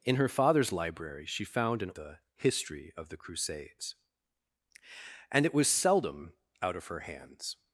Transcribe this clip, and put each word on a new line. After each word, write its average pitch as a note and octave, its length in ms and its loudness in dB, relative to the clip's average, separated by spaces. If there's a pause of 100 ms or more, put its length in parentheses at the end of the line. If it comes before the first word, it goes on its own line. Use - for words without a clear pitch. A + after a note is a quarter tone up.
In B2+ 120 4
her C3 140 4
father's C#3+ 420 4
library D#2+ 560 -4
she - 160 -6
found A2+ 400 0
an F2+ 100 -6
the" D2+ 260 -14 (160)
History D#2 640 0
of D#2+ 100 -10
the F#2 100 -12
Crusades," - 800 -10 (1400)
and C#3+ 140 4
it D#3+ 100 0
was D3 140 6
seldom E2 640 2 (280)
out F#2 140 0
of E2+ 120 -8
her E2 120 -8
hands. C#2 560 -12 (180)